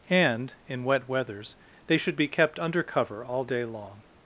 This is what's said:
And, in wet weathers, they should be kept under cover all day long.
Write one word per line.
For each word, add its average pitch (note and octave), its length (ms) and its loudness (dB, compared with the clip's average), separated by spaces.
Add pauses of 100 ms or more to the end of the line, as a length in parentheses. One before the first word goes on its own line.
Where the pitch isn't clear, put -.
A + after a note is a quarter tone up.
And, C3+ 440 2 (140)
in B2 160 -6
wet B2+ 240 2
weathers, A#2 480 -4 (320)
they D#3+ 100 6
should D#3 180 -2
be D3 120 2
kept D#3 320 2
under E3 240 0
cover A2+ 400 -2
all B2+ 200 -4
day B2 220 -2
long. G#2 380 -12 (220)